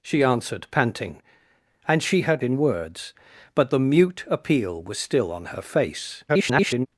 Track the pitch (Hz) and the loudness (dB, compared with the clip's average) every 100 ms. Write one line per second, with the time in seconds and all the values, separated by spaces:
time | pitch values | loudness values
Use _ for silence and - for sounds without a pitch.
0 | - 156 131 120 - 98 - 151 117 - | -2 2 4 2 -2 -10 -2 0 0 -2
1 | 95 73 _ _ _ _ _ _ - 160 | -10 -12 _ _ _ _ _ _ 0 0
2 | - 190 165 151 123 131 147 90 82 87 | 2 0 2 0 0 0 0 0 -6 -12
3 | - _ - - - - 135 135 135 151 | -18 _ -20 -20 -4 0 2 2 4 4
4 | 180 180 - 160 - 143 95 85 87 101 | 4 0 -6 -6 0 0 0 -8 -10 -10
5 | - 143 92 87 87 - - 156 98 - | -2 0 0 -6 -10 -12 -2 -2 0 -4
6 | - - - 147 - 120 - 123 127 | -14 -16 0 0 2 2 2 -2 -4